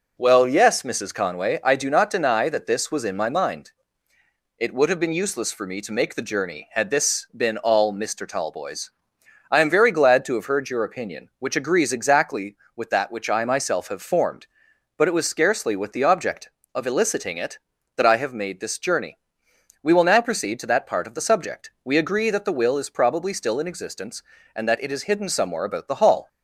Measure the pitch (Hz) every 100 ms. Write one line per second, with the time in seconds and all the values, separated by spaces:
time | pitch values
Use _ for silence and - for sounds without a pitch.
0 | _ _ 123 127 127 151 233 - 131 107
1 | 98 - 95 90 101 151 127 135 135 151
2 | 208 196 143 110 143 147 - 123 - 156
3 | 113 95 110 165 165 104 - _ _ _
4 | _ _ _ _ _ _ 117 123 151 175
5 | 165 165 202 - 107 - 95 95 - 110
6 | 160 - 113 104 90 82 - 113 101 139
7 | - - - 117 120 110 117 110 107 101
8 | 107 - 95 101 80 78 71 78 - _
9 | _ _ _ _ _ 143 156 180 240 160
10 | 135 131 131 117 104 139 131 123 104 -
11 | 107 71 - _ 135 156 139 185 135 123
12 | 123 143 156 120 101 _ _ - 113 101
13 | 98 113 - 110 117 135 - 92 - 95
14 | - 175 104 65 - _ _ _ _ _
15 | 156 170 - - 165 220 123 98 104 123
16 | 143 185 - - - _ _ - 123 135
17 | 226 135 101 85 110 - _ _ _ -
18 | 117 113 139 120 98 92 110 - - 165
19 | 85 _ _ _ _ _ _ _ 151 175
20 | 170 214 233 220 101 117 117 120 - 95
21 | 87 117 - 214 107 - - _ 127 147
22 | 160 208 220 202 202 139 117 143 135 -
23 | 123 160 185 190 117 120 170 170 87 -
24 | 95 - _ _ _ - 113 117 139 135
25 | - 208 190 - 95 82 98 90 - 135
26 | 214 113 - _